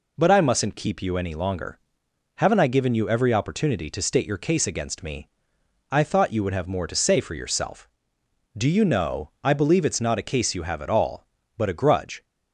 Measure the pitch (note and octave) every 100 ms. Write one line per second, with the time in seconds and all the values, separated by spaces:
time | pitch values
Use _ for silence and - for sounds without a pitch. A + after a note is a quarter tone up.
0 | _ - E3 G3 D3 A2+ A2 - A#2+ F#2+
1 | F#2 F2+ F2 D#2 F#2 F#2 G1+ - _ _
2 | _ _ _ - F3+ G#3+ C#3+ C3 B2+ A2+
3 | G2+ A#2 B2+ G#2+ F#2+ - D#3 F#2+ D2+ E2+
4 | - C3+ D#2 G2+ - D#3+ - E2 C#2+ -
5 | D#2+ C#2+ - _ _ _ _ _ _ C#3
6 | D3+ F#3+ G3 A2 G2 G2 F2 F#2+ D#2+ -
7 | - F#3 - D2 B1 - - - _ _
8 | _ _ _ _ _ G#2 B2+ F#3+ G3+ G2+
9 | D#2 C2+ D#2+ _ C3 D3 D3 F#3 D3+ -
10 | A#2 A2 - C3 G#2 F#2 E2 D#2 D2 G#2+
11 | E2 - _ _ _ - G#2 E2 C#3+ G#2+
12 | - - _ _ _